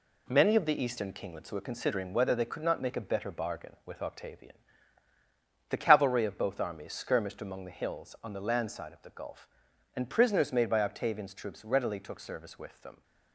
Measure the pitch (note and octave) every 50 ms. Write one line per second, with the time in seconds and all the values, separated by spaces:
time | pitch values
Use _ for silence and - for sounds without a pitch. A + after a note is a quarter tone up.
0 | _ _ _ _ _ - B2 C#3 D#3+ G#3 A3 A3 E3 D3+ D3+ - B2+ A#2+ - -
1 | G2+ G2 G2 - - F#2 E2 D#2+ - - G#2+ G2 - - A#2+ A#2 - C#3+ G#2+ F#2+
2 | F#2 F#2 F#2 A2+ B2+ C3+ B2+ A2+ A#2 - - D3+ D#3 E3 E3 - B2+ B2+ - B2
3 | G2+ - A2+ G#2 - G#2 E2+ - E2 E2+ E2+ E2 - - D#2+ _ _ - F2+ -
4 | G2 E2 - - - D#2+ D#2+ - A#1+ - - _ _ _ _ _ _ _ _ _
5 | _ _ _ _ _ _ _ _ _ _ _ _ _ _ - - - - D#3 C#3+
6 | C#3+ C3 B2 B2 A2 G#2 F#2+ - A2 G2 F#2 - G2+ F2 E2+ D#2 D2+ D#2 - -
7 | - - C3 A#2+ G#2 G2+ - - A2 G2 F#2+ F#2+ F#2 F2+ F2 - B2 G2+ E2 D2+
8 | E2 - - - - A2 G2+ G2 G2 G#2+ A#2+ A#2+ A#2 G#2 - - E2+ D#2 E2 -
9 | - F2+ _ - D2+ - - - - _ _ _ _ _ _ _ _ _ _ B2+
10 | B2+ B2 - - B3 A#3 G3+ F3+ C#3+ - C3 B2 A#2 G#2 A2 A2 G#2 G2+ - -
11 | B2+ A#2 G#2+ G#2 G2+ F#2+ - - - G#2 E2+ - - A2 B2 C3+ B2+ A2+ G#2 G2
12 | G2+ - G2+ - - - F#2 D#2+ D#2+ D#2+ - - D#2 D#2+ - _ - - - _
13 | _ _ _ _ _ _